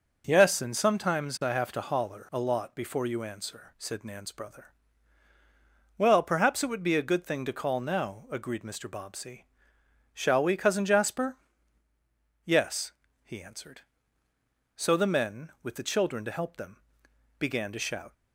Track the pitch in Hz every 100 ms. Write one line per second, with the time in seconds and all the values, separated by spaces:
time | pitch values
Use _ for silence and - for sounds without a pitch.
0 | _ _ - 165 190 - 120 120 214 214
1 | 190 160 143 131 131 123 120 120 - 139
2 | 110 101 - 127 123 120 101 - 117 139
3 | 123 117 107 101 - - - _ - 107
4 | 110 101 101 - 104 - - _ _ _
5 | _ _ _ _ _ _ _ _ _ -
6 | 220 202 - 165 233 - 269 226 175 160
7 | 135 180 - 143 135 120 147 127 127 185
8 | 117 104 233 127 120 113 107 104 107 101
9 | 98 - 127 123 _ _ _ _ _ _
10 | _ - - 131 160 190 208 196 196 202
11 | 208 - 262 262 _ _ _ _ _ _
12 | _ _ _ _ - 165 113 - - _
13 | _ _ _ 110 90 110 147 131 _ _
14 | _ _ _ _ _ _ _ - - 170
15 | 196 156 110 107 160 _ 123 - - 214
16 | 180 120 110 131 170 - 92 - _ _
17 | _ _ _ _ 143 123 101 107 - 104
18 | 85 _ _